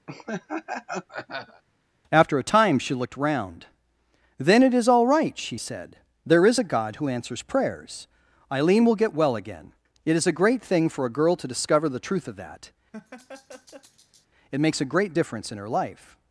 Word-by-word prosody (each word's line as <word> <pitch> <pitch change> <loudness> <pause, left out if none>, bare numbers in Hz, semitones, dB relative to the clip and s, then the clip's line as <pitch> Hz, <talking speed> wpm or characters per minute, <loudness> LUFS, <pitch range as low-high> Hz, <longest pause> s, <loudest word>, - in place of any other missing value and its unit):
After 160 -1 +5
a 125 - -4
time 215 - +4
she 140 - -4
looked 125 -1 -7
round. 130 - -4 0.7
"Then 210 +8 +6
it 260 -1 +5
is 245 0 +2
all 240 -1 +6
right," 300 +5 +2
she - - -8
said. - - -11 0.3
"There 170 +1 +5
is 245 +3 +5
a 255 - +1
God 110 - -4
who 150 - -5
answers 120 -2 -7
prayers; - - -5 0.4
Eileen 180 +12 +4
will 230 -1 +4
get 220 0 0
well 150 -5 +1
again. 100 - -13 0.3
It 160 +2 +1
is 165 - +1
a 175 -2 0
great 225 +4 +2
thing 160 -4 +1
for 135 -4 -5
a 120 0 -8
girl 165 +4 +2
to - - -11
discover 150 +5 0
the 125 -4 -7
truth 185 -8 -5
of 110 -5 -12
that; 95 - -17 1.8
it 135 +2 -3
makes 155 -1 +1
a 145 -3 -4
great 185 +2 0
difference 120 - -4
in 110 - -12
her 100 +1 -12
life. - - -6
155 Hz, 175 wpm, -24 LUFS, 125-195 Hz, 1.8 s, Then